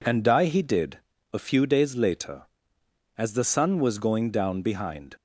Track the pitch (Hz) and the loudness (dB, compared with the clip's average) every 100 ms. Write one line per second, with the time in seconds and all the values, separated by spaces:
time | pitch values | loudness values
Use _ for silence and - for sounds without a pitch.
0 | - 117 110 123 175 175 151 98 76 - | 0 2 4 4 4 0 2 0 0 -8
1 | _ _ _ 104 - 131 135 139 143 123 | _ _ _ -10 0 0 4 2 2 0
2 | 107 85 - 69 - _ _ _ _ _ | 0 0 -8 -14 -18 _ _ _ _ _
3 | _ - 113 110 120 - 165 185 131 104 | _ -6 -4 -2 0 0 0 2 0 0
4 | 110 110 117 104 95 95 95 98 98 76 | -2 0 0 -2 -2 -2 -4 -4 -8 -10
5 | 69 - | -16 -20